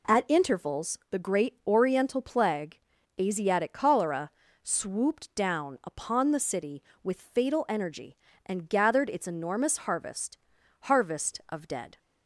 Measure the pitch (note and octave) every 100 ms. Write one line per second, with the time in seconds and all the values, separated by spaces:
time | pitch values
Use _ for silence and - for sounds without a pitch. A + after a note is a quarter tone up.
0 | - A3 - D#4+ F4+ F#3 D3 C#3+ E3 -
1 | _ F#3+ F3+ G3 A#3+ _ - G#3+ C4 C4
2 | C4 C4+ - A#3+ G3+ D3+ D3+ - _ _
3 | _ - F#3+ G#3 G3 F3+ D#3+ - C#4 C4+
4 | E3 C3+ D3 _ _ _ - - G3+ G3
5 | C#4 D#4 - - F#3+ E3 C#3+ C3 F3+ -
6 | - A#3+ C#4+ D4 - F#3 D3+ C#3+ _ _
7 | F#3 F3+ - B3 C4 D#4 - G#3+ F3+ D3
8 | A#2+ _ _ _ - F#3 E3 G3+ G#3+ B3+
9 | C#4 E3+ F#3 E3+ E3 G#3 D4+ - - E3+
10 | - - - - _ _ _ _ - C4+
11 | F3+ D#3 - - - D#3 D#3 C3 - -
12 | _ _